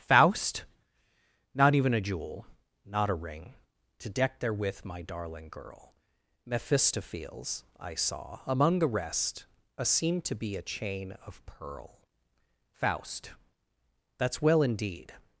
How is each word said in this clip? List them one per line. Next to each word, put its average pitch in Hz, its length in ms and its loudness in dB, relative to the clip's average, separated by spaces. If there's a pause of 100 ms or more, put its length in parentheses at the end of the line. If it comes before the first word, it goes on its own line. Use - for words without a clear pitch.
FAUST - 640 6 (880)
Not 143 220 6
even 131 180 4
a 110 80 2
jewel, 85 460 -4 (380)
not 104 240 0
a 95 60 2
ring, 80 380 -10 (460)
To - 100 -10
deck 127 300 -2
therewith 104 440 -2
my 87 180 -8
darling 82 480 -8
girl? - 440 -16 (520)
MEPHISTOPHELES - 1160 -2 (160)
I 90 140 -10
saw, 69 540 -6
among 143 320 4
the 165 80 4
rest, - 580 -2 (320)
a 127 80 -4
seemed 170 400 0
to 127 100 -2
be 107 220 -4
a 87 60 -8
chain 98 500 -6 (120)
of - 200 -14
pearl. - 560 -12 (720)
FAUST - 580 -4 (840)
That's - 240 -2
well, 156 220 6
indeed! 107 500 -2 (260)